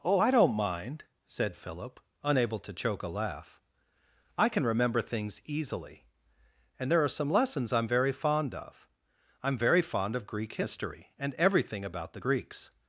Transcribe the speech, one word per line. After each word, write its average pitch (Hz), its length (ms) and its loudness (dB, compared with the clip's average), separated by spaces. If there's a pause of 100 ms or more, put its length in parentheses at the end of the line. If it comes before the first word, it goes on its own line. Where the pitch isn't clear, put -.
"Oh, 185 160 4
I 226 140 4
don't 185 220 8
mind," 104 500 -2 (240)
said 104 280 -2
Philip, 90 440 -10 (240)
unable 123 360 2
to 101 140 -10
choke 104 300 -2
a - 40 -6
laugh; 87 520 -6 (800)
"I 214 120 4
can 175 140 0
remember 117 380 4
things 104 420 -4
easily. 117 640 -6 (680)
And 131 140 -2
there 165 120 4
are 143 40 2
some 143 220 -2
lessons 151 440 2
I'm 117 140 2
very 127 240 2
fond 151 420 -2
of. - 340 -12 (540)
I'm 131 160 0
very 131 240 4
fond 104 340 -2
of 113 100 -4
Greek 107 280 -6
history, 95 640 -6
and 139 160 -4
everything 151 500 0
about 87 300 -6
the 104 60 -10
Greeks. - 540 -4 (180)